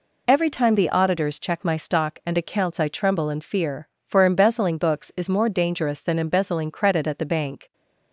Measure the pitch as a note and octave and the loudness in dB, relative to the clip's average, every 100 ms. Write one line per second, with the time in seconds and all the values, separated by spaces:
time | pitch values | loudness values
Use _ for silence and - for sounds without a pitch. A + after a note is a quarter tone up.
0 | _ _ - C#4+ E4 - A#3+ G#3 F3+ F3+ | _ _ 2 2 2 2 2 4 2 2
1 | F#3+ E3 D3 - - E3+ E3+ D#3+ - E3+ | 0 0 -2 -4 -4 -4 -2 -4 0 -2
2 | D#3 - - E3+ - G#3 F#3 - D3+ - | -2 -6 -4 -4 -2 -2 -2 -2 -4 0
3 | G3 F#3+ D3+ D3+ - G3 D#3+ C3+ - _ | 0 0 -2 -4 -4 -2 -2 -4 -12 _
4 | _ G3 F#3 F#3 G#3 A#3 F#3+ D#3+ E3+ D#3 | _ 4 4 6 2 4 -2 0 0 -2
5 | - - F3 F#3+ A3+ F3+ F3 F3 D3 D3 | -6 -6 -2 0 0 0 -2 0 -2 -2
6 | - E3 D#3+ F3+ G3 E3+ D#3 - G3 F3 | -2 -2 0 0 0 -4 -4 0 0 2
7 | D3+ D3 D3 D#3+ C#3+ C3+ - _ _ _ | -2 -4 -4 -2 -4 -10 -18 _ _ _
8 | _ | _